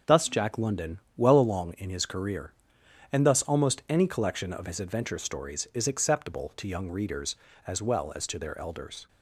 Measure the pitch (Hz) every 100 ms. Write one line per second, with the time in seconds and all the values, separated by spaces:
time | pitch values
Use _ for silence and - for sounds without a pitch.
0 | - 160 - 120 107 - 110 95 82 87
1 | _ - 120 143 117 98 85 85 95 92
2 | - 95 98 92 - _ _ _ _ -
3 | - 139 143 135 - 147 139 - - 160
4 | 185 - 101 - 92 90 90 85 92 113
5 | 113 82 - - 71 71 - 123 127 135
6 | - 147 - 67 69 - 101 90 92 92
7 | 104 71 71 - - - - 92 107 113
8 | 76 76 - 80 78 - 82 82 67 -
9 | - _